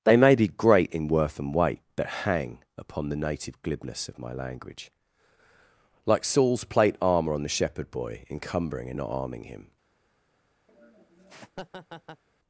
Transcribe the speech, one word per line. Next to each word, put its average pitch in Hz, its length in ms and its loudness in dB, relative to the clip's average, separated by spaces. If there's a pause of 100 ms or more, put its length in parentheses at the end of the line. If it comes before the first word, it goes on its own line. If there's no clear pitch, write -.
They 113 140 8
may 135 160 8
be 117 140 4
great 92 440 4
in 78 160 -4
worth 78 300 2
and 71 160 -6
weight, 80 280 0 (140)
but - 120 -4
hang 73 560 -4 (140)
Upon - 320 -8
the 71 60 -4
native 76 460 -6
glibness 69 480 -8
of - 80 -20
my 60 160 -10
language 64 580 -12 (1160)
Like 104 180 4
Saul's 127 380 2
plate 107 360 4
armour 85 340 2
on 73 100 -2
the 73 60 -6
shepherd 76 420 -4
boy, 60 360 -8
Encumbering 71 640 -6
and 64 80 -10
not 64 160 -6
arming 62 340 -8
him. 50 260 -18 (2750)